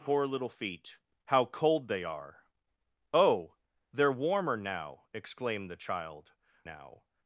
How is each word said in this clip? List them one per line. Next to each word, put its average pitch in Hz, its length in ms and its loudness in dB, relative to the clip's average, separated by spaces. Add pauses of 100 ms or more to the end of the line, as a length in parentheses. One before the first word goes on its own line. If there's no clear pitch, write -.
Poor 143 220 2
little 131 240 -4
feet. - 480 -10 (280)
How 131 200 6
cold 156 420 2
they 98 160 -2
are!' 76 440 -10 (640)
'Oh, 131 420 4 (380)
they're 143 180 4
warmer 151 460 0
now!' 90 460 -6 (100)
exclaimed 107 560 -6
the 85 60 -10
child. 80 560 -8 (340)
'Now! 73 400 -18 (200)